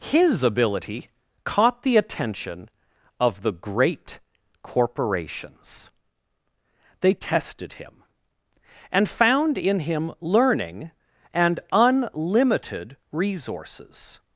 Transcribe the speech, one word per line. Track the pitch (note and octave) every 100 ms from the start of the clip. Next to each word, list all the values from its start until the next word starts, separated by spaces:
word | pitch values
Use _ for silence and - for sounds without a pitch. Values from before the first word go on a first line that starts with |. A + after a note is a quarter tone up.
His | - D#4 F4+ F#3
ability | B2 G#2+ A2+ G2 - A2+ - _ _ _
caught | - - A#3 -
the | C4+
attention | A#3 - - A#2+ G2+ - F2 G2 _ _ _ _ _
of | B2 G2
the | G#2+
great | E2+ G#2 G2+ C#3+ E3 - - _ _ _ _
corporations. | - B2+ A#2+ - A#2 F#2 D#2+ - - _ - - - _ _ _ _ _ _ _ _ _ _ _
They | F#3
tested | F#3+ - - - - F2
him | - C#2 _ _ _ _ _ _ _ _ - -
and | F#3 G3+
found | - A3+ C4+ D#4 C4
in | F#3 G3+
him | D3+ D#3 D#3+ -
learning | E3+ G#3 C4 D#3+ E2+ F2+ D#3+ _ _ _ _
and | E3+ E3+ E3+ -
unlimited | G3+ A#3+ C4 B3+ D3+ E3 G#3+ C4+ G#3+ - F#2 F#2+ C3+ _
resources. | D3+ G3+ F#3+ A#2+ E2+ - - - - - - _